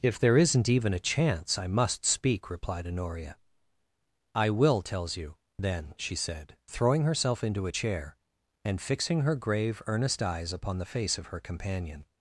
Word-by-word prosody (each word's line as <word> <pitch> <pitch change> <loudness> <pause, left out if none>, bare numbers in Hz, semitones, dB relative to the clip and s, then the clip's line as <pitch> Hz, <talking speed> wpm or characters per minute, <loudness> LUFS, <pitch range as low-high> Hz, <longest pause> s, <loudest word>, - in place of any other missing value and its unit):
"If 125 -5 +2
there 120 +1 +7
isn't 135 -8 +6
even 120 -5 +3
a 90 - -2
chance, 100 - +1
I 95 -2 -5
must 105 +4 +1
speak," 125 -7 +2
replied 90 0 -7
Honoria. 85 -3 -7 1.0
"I 110 -1 +3
will 130 +2 +5
tells 90 -2 -5
you, 80 -2 -10 0.2
then," 90 -6 -4
she - - -4
said, 80 -3 -5
throwing 130 +6 +3
herself 135 -7 +1
into 100 -4 -2
a 85 - -4
chair, 85 -7 -3 0.5
and 100 -3 -3
fixing 150 +4 0
her 155 +3 +2
grave, 110 -2 -1
earnest 120 +5 0
eyes 85 0 -3
upon 90 +1 -5
the 90 - -5
face - - -1
of - - -12
her - - -9
companion. 85 -5 -7
100 Hz, 170 wpm, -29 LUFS, 85-120 Hz, 1.0 s, there